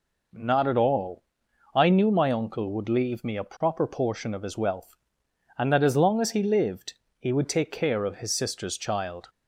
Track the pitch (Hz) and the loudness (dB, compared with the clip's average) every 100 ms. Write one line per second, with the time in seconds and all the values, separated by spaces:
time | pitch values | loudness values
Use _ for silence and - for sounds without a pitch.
0 | _ _ _ 113 117 131 139 120 120 135 | _ _ _ -10 0 2 2 4 4 2
1 | 92 87 _ _ _ _ _ 131 165 190 | -4 -12 _ _ _ _ _ 2 6 6
2 | 214 190 143 117 110 - 101 104 104 120 | 4 4 2 0 -2 -4 -4 -4 0 0
3 | 127 117 120 104 98 - 160 160 151 - | 0 -4 -6 -6 -8 -2 -2 0 -4 0
4 | 123 110 117 101 101 101 107 92 - _ | -2 -2 -6 -6 -6 -2 -2 -2 -10 _
5 | _ _ _ _ _ - 127 143 143 131 | _ _ _ _ _ -4 0 4 4 4
6 | 180 220 226 214 202 214 120 92 - - | 2 2 -2 0 2 2 0 -4 -14 -18
7 | _ _ 127 131 143 165 151 - 160 110 | _ _ -2 -2 0 -2 -2 -2 -2 0
8 | 101 - - - 120 - 95 - - 104 | -2 -4 -6 -4 -4 -6 -8 -6 -4 -4
9 | 92 87 - _ | -4 -10 -18 _